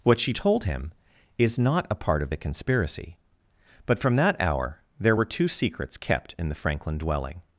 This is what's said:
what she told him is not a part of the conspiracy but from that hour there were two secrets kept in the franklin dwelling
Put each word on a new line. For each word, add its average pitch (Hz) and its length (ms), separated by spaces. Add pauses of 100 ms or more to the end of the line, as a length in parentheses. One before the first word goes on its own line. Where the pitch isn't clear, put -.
what 117 160
she 127 140
told 202 320
him 73 280 (440)
is 117 220
not 135 320
a 107 40
part 78 280
of 71 80
the 76 80
conspiracy 82 800 (720)
but 120 100
from 123 180
that 165 240
hour 71 420 (180)
there 110 160
were 110 120
two 170 220
secrets - 500
kept - 400
in 82 120
the 73 60
franklin 78 420
dwelling 76 440 (180)